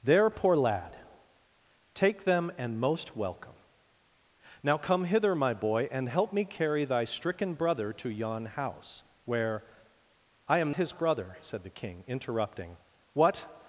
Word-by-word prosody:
"There, 200 - +7
poor 190 -4 +4
lad, 105 - +1 1.0
take 195 0 +3
them 175 -2 +3
and 120 -3 -5
most 155 +7 -1
welcome. 100 -5 -6 1.1
Now 145 +1 +4
come 180 +3 +1
hither, 205 0 +4
my 135 -6 +2
boy, 110 +2 0
and 130 -1 -3
help 185 - +1
me 205 +1 +1
carry 155 -6 0
thy 125 -4 +1
stricken 180 - -2
brother 165 -10 0
to 125 - -7
yon 110 0 -4
house, 110 - -7 0.2
where" 115 -2 -1 0.8
"I - - +5
am 155 -3 +1
his 180 -2 -1
brother," 160 - -1
said 110 -4 -9
the 95 - -13
King, 90 -1 -11
interrupting. 110 -8 -5 0.4
"What! - - +2
130 Hz, 145 wpm, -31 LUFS, 110-175 Hz, 1.1 s, There